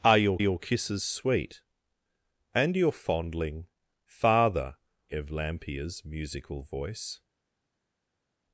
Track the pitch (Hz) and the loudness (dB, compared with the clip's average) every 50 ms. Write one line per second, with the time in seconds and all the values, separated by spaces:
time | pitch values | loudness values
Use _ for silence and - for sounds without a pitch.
0 | - 117 110 107 104 101 95 90 101 98 92 87 - - 123 117 - - 104 95 | 8 8 6 8 6 4 2 4 2 2 2 0 -2 -2 -2 -2 0 -2 -4 -4
1 | - - - - - 131 127 90 65 - - - _ _ _ _ _ _ _ _ | -2 -4 -4 -2 0 0 0 0 -2 -4 -12 -20 _ _ _ _ _ _ _ _
2 | _ _ _ _ _ _ _ _ _ _ _ - 135 170 180 185 180 156 - - | _ _ _ _ _ _ _ _ _ _ _ 0 2 2 2 2 2 2 0 0
3 | - - 85 82 82 85 80 82 82 76 76 82 85 _ _ _ _ _ _ _ | -2 -2 0 0 -2 -4 -4 -2 -4 -4 -4 -8 -12 _ _ _ _ _ _ _
4 | _ _ - - - 113 110 113 117 113 90 78 65 67 67 _ _ _ _ _ | _ _ -6 2 2 4 6 6 4 4 2 -2 -4 -6 -10 _ _ _ _ _
5 | _ _ 73 78 73 71 76 78 78 78 85 85 - - 71 67 73 82 85 - | _ _ -8 -6 -6 -4 -4 -4 -4 -4 -4 -6 -8 -8 -8 -6 -6 -8 -10 -10
6 | - 76 78 78 78 76 - 71 - - 76 71 71 - - 69 69 87 110 - | -12 -10 -8 -8 -6 -6 -8 -10 -8 -8 -10 -10 -10 -8 -8 -6 -6 -6 -8 -8
7 | - - - - _ _ _ _ _ _ _ _ _ _ _ _ _ _ _ _ | -10 -10 -10 -12 _ _ _ _ _ _ _ _ _ _ _ _ _ _ _ _
8 | _ _ _ _ _ _ _ _ _ _ | _ _ _ _ _ _ _ _ _ _